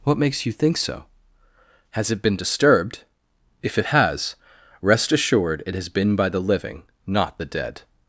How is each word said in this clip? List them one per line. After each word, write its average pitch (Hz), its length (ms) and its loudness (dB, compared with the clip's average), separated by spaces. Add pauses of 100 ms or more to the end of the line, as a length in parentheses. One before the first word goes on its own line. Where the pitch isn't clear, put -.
"What 143 140 2
makes 143 280 -2
you 117 60 -2
think 156 260 0
so? - 280 -6 (840)
Has 110 180 -2
it 107 120 -2
been 101 160 0
disturbed? - 640 2 (580)
If - 160 -4
it 101 100 -2
has, 95 480 0 (460)
rest 104 300 4
assured 90 540 0
it 95 100 -6
has 87 140 -8
been 101 260 2
by 98 140 2
the 92 100 -2
living, 95 440 -2 (240)
not 98 320 -2
the - 80 -8
dead." 67 380 -8 (260)